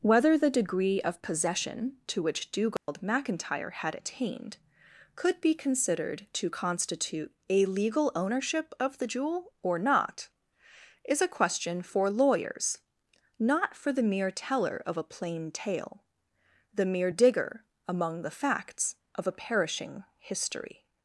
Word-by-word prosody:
Whether 235 Hz, +9 st, +8 dB
the 305 Hz, -1 st, +5 dB
degree 195 Hz, -6 st, +2 dB
of 170 Hz, 0 st, -3 dB
possession 190 Hz, -, -1 dB
to 190 Hz, -, -1 dB
which 160 Hz, -, -2 dB
Dugald 200 Hz, -8 st, -2 dB
McIntyre 245 Hz, +8 st, -2 dB
had -, -, -3 dB
attained 250 Hz, -3 st, -6 dB, 0.6 s
could 360 Hz, 0 st, +1 dB
be 325 Hz, -2 st, +5 dB
considered 250 Hz, -, 0 dB
to 180 Hz, -, -1 dB
constitute 175 Hz, -3 st, -2 dB, 0.2 s
a 195 Hz, +1 st, +6 dB
legal 220 Hz, +9 st, +1 dB
ownership 265 Hz, -, -1 dB
of 265 Hz, +1 st, -1 dB
the 250 Hz, -, -1 dB
jewel 325 Hz, -, -3 dB
or 175 Hz, -2 st, +1 dB
not 275 Hz, +9 st, +2 dB, 0.7 s
is 275 Hz, -, +1 dB
a 370 Hz, -, +5 dB
question 175 Hz, -, 0 dB
for 195 Hz, +2 st, +1 dB
lawyers, 265 Hz, +5 st, +3 dB, 0.6 s
not 275 Hz, +8 st, +3 dB
for 285 Hz, -, -1 dB
the 265 Hz, -2 st, +1 dB
mere 195 Hz, -3 st, +2 dB
teller 260 Hz, +7 st, -1 dB
of -, -, -4 dB
a 160 Hz, -, -1 dB
plain 165 Hz, -2 st, -7 dB
tale, 155 Hz, -, -5 dB, 0.7 s
the 200 Hz, -, +1 dB
mere 180 Hz, -1 st, +1 dB
digger 230 Hz, +3 st, +4 dB, 0.2 s
among 170 Hz, -2 st, -2 dB
the 155 Hz, -, -6 dB
facts 280 Hz, -, -1 dB, 0.2 s
of -, -, -5 dB
a -, -, +1 dB
perishing -, -, -2 dB
history. -, -, -5 dB
215 Hz, 135 wpm, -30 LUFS, 180-270 Hz, 0.7 s, Whether